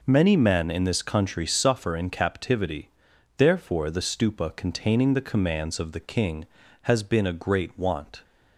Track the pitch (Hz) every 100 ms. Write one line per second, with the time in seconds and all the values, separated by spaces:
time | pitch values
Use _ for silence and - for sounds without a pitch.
0 | - 135 185 196 107 90 82 85 92 87
1 | - 107 98 - 82 - 139 127 87 82
2 | 90 - 85 - - 120 87 76 - _
3 | _ _ _ - 147 180 - 85 76 85
4 | - - 110 107 80 - 90 - 107 113
5 | 135 135 131 110 90 80 78 - 82 80
6 | - - 98 78 76 _ - _ - 117
7 | 101 113 98 85 - 98 82 - 92 76
8 | 73 - _ _ _